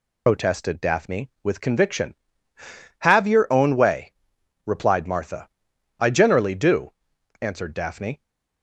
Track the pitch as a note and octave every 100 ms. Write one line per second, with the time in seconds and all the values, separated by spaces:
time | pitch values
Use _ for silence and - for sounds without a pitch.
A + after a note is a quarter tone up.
0 | _ _ B2 G#2+ G2 F2 G2 D#2 F2 E2
1 | - F#2 C3+ _ C3+ - - A#2+ G3 -
2 | - - _ _ _ _ - - - _
3 | E3 G#3 G#3 A3 - C3 C#3+ B2+ A#2 C#2+
4 | - _ _ _ _ _ - G2+ G#2+ F#2
5 | F2 F2 E2+ - - _ _ _ _ _
6 | A#2+ B2 A3+ D3 G2+ F#2+ D#3 A2+ B1+ _
7 | _ _ _ _ A2 F2+ E2+ D#2 E2 -
8 | G#2 C#3+ _ _ _ _